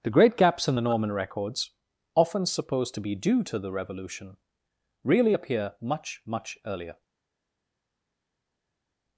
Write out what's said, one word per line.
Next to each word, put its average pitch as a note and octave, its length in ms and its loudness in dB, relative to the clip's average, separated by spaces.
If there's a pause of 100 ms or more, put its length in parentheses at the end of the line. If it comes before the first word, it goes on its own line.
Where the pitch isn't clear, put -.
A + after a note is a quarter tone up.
The A#2 80 -2
great G#3+ 240 8
gaps F3 320 4
in C#3 80 0
the A#2+ 60 0
Norman A2+ 300 0
records, G2+ 600 -4 (440)
often E3+ 300 2
supposed C3+ 500 -4
to G#2+ 60 -6
be G2+ 160 -4
due A3 260 0
to A2+ 160 -6
the F#2+ 140 -6
Revolution, F#2+ 640 -10 (680)
really A3 320 4
appear A2 480 -2
much C#3 460 -8
much A2 400 -8
earlier. F2 320 -8 (2250)